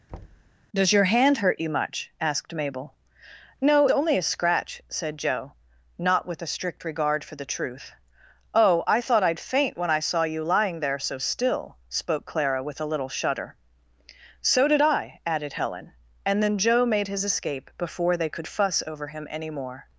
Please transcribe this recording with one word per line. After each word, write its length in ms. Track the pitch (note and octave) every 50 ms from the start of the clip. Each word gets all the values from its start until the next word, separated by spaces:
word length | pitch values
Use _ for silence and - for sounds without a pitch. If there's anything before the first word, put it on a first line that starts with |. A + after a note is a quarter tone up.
| _ _ - - - - - _ _ _ _ _ _ _ -
"Does 200 | F#3+ F#3+ F#3 G#3
your 100 | G3+ G3
hand 320 | F3+ G#3+ A#3+ C4 C#4+ C#4+ -
hurt 200 | G3+ F#3 - -
you 80 | E3
much?" 420 | D#3+ D#3 C3+ A2 - - - - - _ _
asked 320 | E3 D#3+ D3 - - - E3+
Mabel. 420 | D#3+ D3 C#3+ C3+ C3 C#3 D3+ _ _ _ _ _ _ - - - - - - _ _
"No 300 | C4 C#4+ D4 D4 D4 B3+
only 260 | G#3+ B3+ D#4 E4 C#4
a 60 | F#3+
scratch," 580 | E3 - - - F3 E3+ F3 C3+ - - - - _ _
said 300 | - - E3+ D#3 D3+ D3
Joe, 360 | - D3 C3 A#2+ B2 C#3 _ _ _ _ _ _ _ _ _ -
not 280 | F3 F#3 F#3 F3+ -
with 160 | F3+ E3+ -
a 120 | E3+ - -
strict 300 | - - F3+ - _ -
regard 400 | E3 D3+ D#3+ D3+ D3 D3+ D3+ D3
for 100 | - D#3+
the 100 | C#3+ C#3+
truth. 460 | - - - D#3+ B2+ B2 - - - - _ _ _ _ _ - - _ _ _ _ -
"Oh, 300 | A3 A3+ G3 F3 E3+ -
I 140 | F3 G#3 A#3+
thought 240 | A#3+ - B3+ G#3+ G3
I'd 160 | E3+ E3 D#3+
faint 360 | - - - C4+ C#4+ G#3 -
when 140 | E3+ F3 E3+
I 80 | D#3 D3+
saw 240 | D#3 - - E3
you 220 | E3 D#3+ D#3 D#3 D#3
lying 340 | D#3+ F3 G3+ G#3+ F#3+ E3+ E3
there 220 | D3+ C#3 C#3 C#3
so 180 | - - C#3+ C3
still," 600 | - - - - B3 B3+ G3+ G#2 - - - _ _ _
spoke 360 | - - - - D#3+ D3 -
Clara 380 | - - D#3+ D3 C#3 C3+ C3
with 180 | C3 D3 C#3 -
a 60 | D#3
little 220 | D3+ D#3 D3 C3+ C3+
shudder. 480 | - - - D3+ C#3 A#2 F#2 - - _ _ _ _ _ _ _ _ _ _ - - - - - - _
"So 280 | - - - B3+ C4+ D4
did 120 | D4+ C4+
I," 380 | D4 D#4 C#4 D#3+ A2+ B2 - - _
added 280 | E3+ D#3+ D3+ D3 C#3+ -
Helen, 400 | E3+ C#3 A#2 F2+ F2+ - E3 - - - _ _ _ _
and 160 | G3 G3+ G#3
then 180 | G#3+ G#3+ G#3 G3
Joe 280 | - A#3 A#3 A#3+ B3
made 220 | A#3+ A3 G#3 G3+ G3+
his 160 | G3 F#3+ G3
escape 480 | G3+ - - - E3 C#3+ C3 - - _
before 400 | - F3 - - - F3 F3 F3+
they 120 | E3+ E3 D#3
could 180 | - - D#3
"fuss" 340 | - - - G3+ F#3+ F3 - F#3
over 220 | D#3+ D#3 D3 D3 D3
him 180 | D3+ D#3 D3+ -
any 180 | - D#3+ D#3+ D#3
more. 380 | D#3 C#3+ C3 B2+ B2+ C3+ - _ _